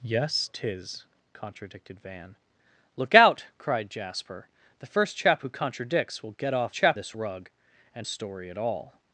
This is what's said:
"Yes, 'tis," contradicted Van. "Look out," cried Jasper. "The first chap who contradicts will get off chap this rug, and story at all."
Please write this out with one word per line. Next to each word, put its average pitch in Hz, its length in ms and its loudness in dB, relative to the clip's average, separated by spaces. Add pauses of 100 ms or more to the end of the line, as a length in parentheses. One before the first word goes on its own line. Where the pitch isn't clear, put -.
"Yes, 120 480 0
'tis," - 540 -8 (260)
contradicted 101 680 -14
Van. 92 340 -14 (600)
"Look 131 180 0
out," 214 320 10 (120)
cried 113 320 -2
Jasper. 95 580 -10 (320)
"The 131 80 -14
first - 280 0
chap - 260 4
who 131 80 -8
contradicts 131 760 -4
will 110 80 -10
get 135 240 -4
off 120 180 0
chap 151 260 4
this 107 220 -8
rug, 98 340 -6 (460)
and 113 120 -10
story 95 480 -8
at 90 60 -10
all." 107 420 -4 (140)